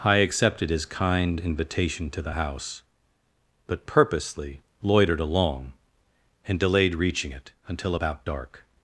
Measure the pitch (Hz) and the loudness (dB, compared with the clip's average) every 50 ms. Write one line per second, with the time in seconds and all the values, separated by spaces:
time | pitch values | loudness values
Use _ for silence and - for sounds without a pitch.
0 | - 104 101 101 101 85 - - 120 107 - - 98 80 82 78 78 - - - | 4 4 6 6 4 2 2 2 2 2 2 0 -4 -2 -2 -4 -4 -8 -4 -2
1 | 95 92 90 90 90 87 87 80 87 87 78 73 80 - - - 90 82 - - | 0 2 2 2 2 0 -2 -2 -2 -4 -2 -2 -4 -4 -2 -2 -2 -2 -2 -6
2 | 82 73 - 85 78 80 76 80 80 73 69 65 - - - - _ _ _ _ | -8 -6 -6 -8 -8 -6 -4 -4 -4 -4 -6 -10 -12 -12 -14 -16 _ _ _ _
3 | _ _ _ _ _ _ _ _ _ _ _ _ _ - 90 - _ - - 151 | _ _ _ _ _ _ _ _ _ _ _ _ _ -6 -6 -6 _ 2 4 4
4 | 143 - 87 76 - - - 76 73 71 69 67 _ _ _ _ - 101 101 104 | 4 6 2 -4 -4 -6 -10 -10 -10 -10 -12 -16 _ _ _ _ 0 4 6 6
5 | 101 82 85 78 80 76 82 92 92 80 69 65 65 65 - _ _ _ _ _ | 6 4 2 0 0 0 2 2 2 2 0 -6 -10 -14 -16 _ _ _ _ _
6 | _ _ _ _ _ _ _ _ _ - 98 85 98 92 92 98 95 92 87 80 | _ _ _ _ _ _ _ _ _ -4 -2 0 2 2 4 4 4 2 2 0
7 | 90 92 82 - - 69 65 67 _ - _ _ _ - 87 78 - 95 87 85 | -2 -2 -2 -4 -8 -8 -10 -12 _ -20 _ _ _ -10 -8 -6 -4 -4 -2 -2
8 | 82 78 76 73 _ - 76 67 64 - - - _ _ _ _ | -2 -4 -4 -6 _ -8 -8 -8 -10 -14 -18 -20 _ _ _ _